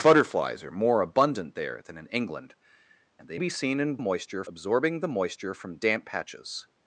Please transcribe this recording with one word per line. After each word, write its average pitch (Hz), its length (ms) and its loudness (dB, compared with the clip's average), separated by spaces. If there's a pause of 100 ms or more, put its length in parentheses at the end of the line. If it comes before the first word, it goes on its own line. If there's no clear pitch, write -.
Butterflies 98 600 6
are 73 80 -12
more 110 300 4
abundant 107 520 0
there 65 320 -8
than 85 100 -16
in 80 120 -16
England, 80 480 -6 (640)
and - 80 -20
they 82 100 -8
be 170 140 -2
seen 139 320 -2
in 147 180 -2
moisture 95 480 -4
absorbing 117 540 -2
the 175 80 -4
moisture 95 460 -4
from 87 240 -12
damp 110 260 0
patches. - 640 -10 (180)